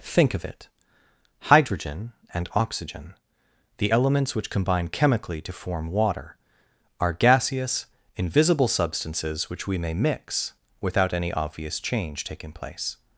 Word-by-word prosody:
Think - - +3
of - - -4
it. - - -11 0.7
Hydrogen 100 +11 +4 0.2
and 85 0 -4
oxygen, 110 +2 -3 0.6
the 105 +2 +1
elements 135 +3 +3
which 110 - -4
combine 90 -3 0
chemically 110 - +1
to 90 - -9
form 85 -3 -6
water, 105 -1 -1 0.6
are 90 -1 +2
gaseous, 130 +5 +3 0.3
invisible 135 - +4
substances 80 -3 -1
which 90 - -7
we 95 -2 -1
may 85 -1 -3
mix - - -1 0.3
without 95 -1 +1
any 85 0 -2
obvious 75 0 -4
change 85 -12 -3
taking 80 - -10
place. - - -6
90 Hz, 130 wpm, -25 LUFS, 80-115 Hz, 0.7 s, Hydrogen